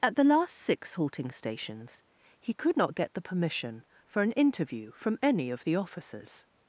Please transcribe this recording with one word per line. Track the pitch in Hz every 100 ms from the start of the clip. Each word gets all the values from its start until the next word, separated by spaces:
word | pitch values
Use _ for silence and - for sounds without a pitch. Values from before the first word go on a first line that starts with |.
At | 254
the | 240
last | 285 302 359
six | - - - -
halting | - 147 - 123
stations | - 113 110 - 110 117 - _ _ _ _
he | -
could | - 311 330
not | 170 165
get | 165
the | -
permission | - 180 170 - 120 113 - _ _
for | 214
an | 208
interview | 233 285 - 151 113 107
from | - 220 220
any | 285 214 123
of | 123 -
the | 175
officers. | 196 - - 107 - - - _